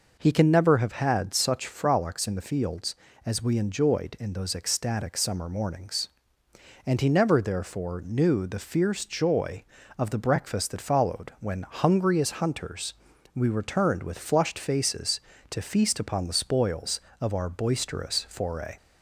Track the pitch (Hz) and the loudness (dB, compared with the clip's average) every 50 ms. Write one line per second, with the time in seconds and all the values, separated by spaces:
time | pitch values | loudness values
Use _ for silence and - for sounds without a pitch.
0 | _ _ _ _ - 156 147 - 160 156 160 170 170 170 151 120 123 110 - - | _ _ _ _ 2 4 6 8 6 8 8 6 8 6 6 6 4 -2 -2 -2
1 | 139 139 123 98 90 95 - - - - 131 - - - - - - 147 139 104 | 0 2 2 2 0 -2 -2 -2 0 0 0 -2 -4 -14 -8 -2 2 2 2 2
2 | 85 85 85 - - 113 101 95 - - 147 143 120 85 80 87 - - - _ | 0 -2 -6 -6 -4 -4 -4 -6 -4 -4 -2 -2 -2 -2 -4 -4 -8 -8 -10 _
3 | - - _ _ _ 113 110 98 113 123 120 113 107 104 95 - 147 151 123 87 | -20 -20 _ _ _ -4 -4 -2 0 0 2 2 0 -2 0 2 4 4 4 2
4 | 87 - - _ 117 104 92 92 95 90 - 90 - - - - - 117 117 107 | -2 -8 -10 _ -6 -6 -4 -4 -4 -4 -6 -6 -2 -4 -4 -2 -2 -2 -2 -2
5 | 92 90 - - - - 95 92 82 85 90 101 107 95 85 90 92 101 - - | -4 -4 -4 -4 -2 -2 -2 -4 -4 -4 -4 -2 -2 -4 -4 -8 -12 -8 -6 -6
6 | - - _ _ _ _ _ _ _ _ _ - - - - - _ 135 131 120 | -6 -6 _ _ _ _ _ _ _ _ _ -20 -20 -20 -20 -8 _ 0 0 2
7 | 135 139 143 180 226 220 175 123 101 110 95 90 90 - - 98 90 87 90 90 | 4 4 4 4 6 6 6 4 4 2 -2 -2 -4 -4 -6 -6 -6 -4 -6 -6
8 | 90 90 110 131 156 180 143 101 92 90 98 101 - - - 160 180 202 202 - | -6 -4 0 2 4 4 4 2 0 -2 -6 -8 -10 -2 0 0 2 2 0 -4
9 | - _ - - 156 175 160 113 - - 90 98 _ _ - - - - - - | -8 _ -2 0 2 2 2 2 0 -2 -8 -10 _ _ -20 -20 -20 -18 -4 -4
10 | 127 107 - 110 - 123 139 - - - - 98 - - - 95 - - 139 139 | -2 -2 -2 0 2 2 2 2 2 -2 -4 -4 -4 -4 -6 -10 -2 2 2 2
11 | 123 90 85 - - - - _ - 104 92 92 90 - - - - 160 185 190 | 2 2 -2 -8 -12 -16 -16 _ -6 -6 -6 -6 -6 -10 -4 2 4 4 4 4
12 | 185 185 180 165 143 - - - 165 165 143 - - - 80 85 - - - _ | 2 2 2 2 0 -2 -2 -2 -4 -4 -4 -6 -8 -10 -10 -10 -10 -10 -12 _
13 | _ _ _ _ _ - _ 123 123 120 107 110 104 - - 190 196 170 107 87 | _ _ _ _ _ -12 _ -2 0 0 0 -2 -4 -2 -2 0 2 2 0 0
14 | 98 87 87 - - - 151 156 160 - - - - - 135 139 135 - - - | -4 -8 -10 -10 -2 2 2 2 2 2 -4 -6 -4 -2 -2 0 0 -2 -4 -4
15 | - - - - _ - - - _ - - 92 - - - 208 214 208 - - | -4 -6 -6 -6 _ -20 -20 -20 _ -8 -8 -8 -6 0 2 2 2 2 0 -2
16 | 104 - - 98 90 87 92 - - - 139 131 120 101 82 80 - - - - | -4 -4 -2 -2 -2 -2 -2 -4 -2 0 2 2 2 2 0 -4 -4 -6 -6 -6
17 | _ - - _ - 113 107 92 90 90 87 - 113 117 127 127 - - - 92 | _ -20 -8 _ -2 -2 0 -2 -2 -4 -4 -2 0 0 0 -2 -2 -6 -6 -8
18 | 90 - - - - - - - 101 87 82 82 76 - - - _ _ _ _ | -6 -4 -6 -6 -6 -8 -6 -4 -4 -4 -4 -6 -8 -10 -12 -16 _ _ _ _